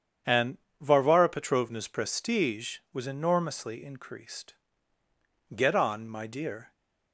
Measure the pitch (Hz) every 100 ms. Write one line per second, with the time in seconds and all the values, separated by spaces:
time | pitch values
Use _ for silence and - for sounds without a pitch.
0 | _ _ - 120 120 165 _ _ 139 143
1 | 135 170 170 156 - 131 113 113 - -
2 | 107 - - 233 143 107 120 - _ 135
3 | 123 139 160 175 165 - 120 117 151 135
4 | - 113 113 - - _ _ _ _ _
5 | _ _ _ _ _ 104 131 190 127 107
6 | 113 110 113 123 156 107 123 _ _ _
7 | _